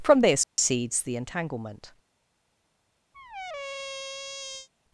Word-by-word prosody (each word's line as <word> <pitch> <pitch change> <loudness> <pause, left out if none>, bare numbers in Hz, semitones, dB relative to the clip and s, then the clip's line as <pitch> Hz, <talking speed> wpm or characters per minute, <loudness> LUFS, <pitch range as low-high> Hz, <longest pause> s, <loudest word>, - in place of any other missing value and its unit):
From 285 -5 +8
this 140 -11 +6
proceeds 120 -2 +3
the 125 - -5
entanglement. 120 - -7
125 Hz, 60 wpm, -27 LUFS, 120-165 Hz, -, From